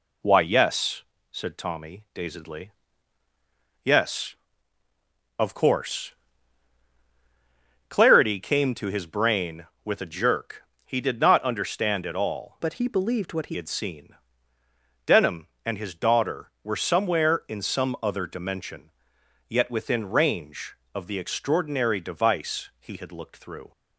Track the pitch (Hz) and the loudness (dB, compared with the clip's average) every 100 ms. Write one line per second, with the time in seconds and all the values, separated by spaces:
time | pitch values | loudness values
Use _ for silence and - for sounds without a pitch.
0 | _ _ 101 98 82 117 107 - - - | _ _ 6 6 6 4 4 2 -4 -6
1 | _ _ _ - 92 85 90 82 78 98 | _ _ _ -8 -8 -6 -8 -8 -10 -16
2 | _ - 85 82 80 78 98 _ _ _ | _ -8 -8 -8 -12 -12 -12 _ _ _
3 | _ _ _ _ _ _ _ _ 123 139 | _ _ _ _ _ _ _ _ 2 4
4 | 87 - - - _ _ _ _ _ _ | 2 -8 -10 -14 _ _ _ _ _ _
5 | _ _ _ - 107 - 151 87 - - | _ _ _ -2 -2 2 2 4 -2 -8
6 | - _ _ _ _ _ _ _ _ _ | -10 _ _ _ _ _ _ _ _ _
7 | _ _ _ _ _ _ _ _ _ - | _ _ _ _ _ _ _ _ _ 6
8 | 240 196 117 98 - 143 139 120 101 101 | 8 8 6 -2 0 0 2 -2 -4 -4
9 | 82 104 113 104 87 80 85 _ 214 208 | -4 0 2 2 -2 -8 -18 _ -6 -6
10 | 87 82 120 92 - - _ _ _ 127 | -6 -2 0 0 -6 -20 _ _ _ -4
11 | 131 117 156 175 131 110 98 - 107 101 | -4 2 4 4 2 -4 -6 -2 -2 -2
12 | 87 85 98 71 - _ 160 - 240 190 | -4 -2 -2 -4 -12 _ -6 -2 -2 0
13 | 196 247 185 160 147 90 80 - 101 76 | -2 -4 -4 -6 -6 -8 -6 -6 -6 -8
14 | - - _ _ _ _ _ _ _ _ | -18 -20 _ _ _ _ _ _ _ _
15 | - 208 151 85 80 _ 120 104 104 82 | 6 6 6 -2 -14 _ -6 -6 -6 0
16 | 113 117 95 71 - _ 104 107 - 175 | 2 4 2 -4 -12 _ -6 -4 0 0
17 | 202 165 156 165 - 107 - - 131 123 | 2 0 2 0 -4 -6 -4 -2 -2 -2
18 | 107 95 90 90 90 95 - 73 - _ | -4 -2 -6 -6 -6 -6 -8 -14 -18 _
19 | _ _ _ _ _ 117 - 117 - 120 | _ _ _ _ _ 0 0 -2 -2 -2
20 | 98 117 156 95 76 71 - - _ 101 | 0 2 2 0 -8 -14 -14 -16 _ -10
21 | 90 98 87 - - 165 151 139 117 104 | -6 -6 -6 -6 -2 -2 -2 -2 0 -2
22 | 87 82 113 90 - - - _ - 101 | -6 0 2 2 -4 -8 -10 _ -14 -12
23 | 90 85 82 - - 80 65 _ _ | -10 -10 -12 -14 -14 -14 -14 _ _